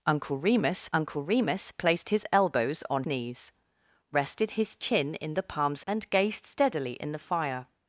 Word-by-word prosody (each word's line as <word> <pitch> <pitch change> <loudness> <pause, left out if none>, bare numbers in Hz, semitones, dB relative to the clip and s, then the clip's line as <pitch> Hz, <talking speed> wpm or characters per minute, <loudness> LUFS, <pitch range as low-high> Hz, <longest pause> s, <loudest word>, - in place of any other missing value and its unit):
Uncle 145 -2 +1
Remus 205 - +3
uncle 155 -2 -1
Remus 215 - +1
placed 170 0 +1
his 210 0 +1
elbows 160 -7 +3
on 135 -1 0
knees, 125 -4 -4 0.6
rested 145 +10 +1
his 220 -1 -1
chin 200 - +1
in 155 0 -7
the 190 - -1
palms 145 -5 -2
and 210 +2 -3
gazed 200 +2 +2
steadily 155 - 0
in 150 - -7
the 155 - -6
fire. 145 -7 -3
160 Hz, 160 wpm, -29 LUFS, 145-205 Hz, 0.6 s, Remus